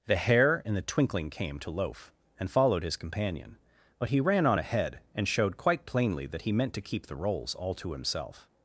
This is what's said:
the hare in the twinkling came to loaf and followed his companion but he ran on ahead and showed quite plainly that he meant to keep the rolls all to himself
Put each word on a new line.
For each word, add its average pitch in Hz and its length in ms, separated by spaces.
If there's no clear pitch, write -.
the 107 80
hare 123 500
in 107 80
the 95 80
twinkling 87 480
came 73 300
to - 100
loaf 85 420
and 92 120
followed 117 340
his 82 120
companion 92 640
but 113 120
he 135 100
ran 175 260
on 110 120
ahead 82 440
and 104 120
showed 101 300
quite - 300
plainly 98 400
that 80 160
he 110 100
meant 120 240
to 101 80
keep - 240
the 71 100
rolls 80 380
all 90 220
to 85 180
himself 65 540